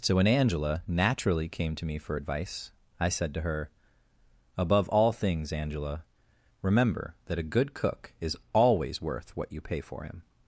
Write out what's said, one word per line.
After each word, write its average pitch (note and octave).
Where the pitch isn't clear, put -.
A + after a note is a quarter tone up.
So F#2+
when F#2
Angela F#2
naturally F2
came D#2+
to F2
me D2+
for D2+
advice, D2
I F2
said D#2+
to D#2+
her: D#2
'Above F#2
all A2
things, E2
Angela, D2+
remember G#2+
that E2
a D#2
good C3+
cook -
is D#2+
always G2
worth C#2
what -
you D#2+
pay D2+
for -
him.' -